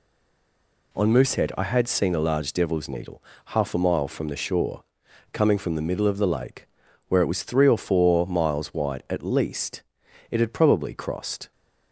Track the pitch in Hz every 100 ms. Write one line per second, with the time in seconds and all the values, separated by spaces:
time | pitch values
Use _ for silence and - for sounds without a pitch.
0 | _ _ _ _ _ _ _ _ _ -
1 | 107 123 135 - 78 - 95 123 120 -
2 | 95 85 80 78 73 - 82 80 73 64
3 | 55 - - - - 110 104 90 90 82
4 | 71 - 76 73 - 90 76 - _ _
5 | _ - _ - 104 101 92 80 80 90
6 | 104 98 101 69 58 - _ _ _ _
7 | _ 92 78 92 - 123 139 113 - 92
8 | 90 85 87 90 80 73 76 82 71 67
9 | - 95 90 131 98 - - - _ _
10 | _ - _ 113 113 - 156 95 64 -
11 | - 50 - - - _ _ _ _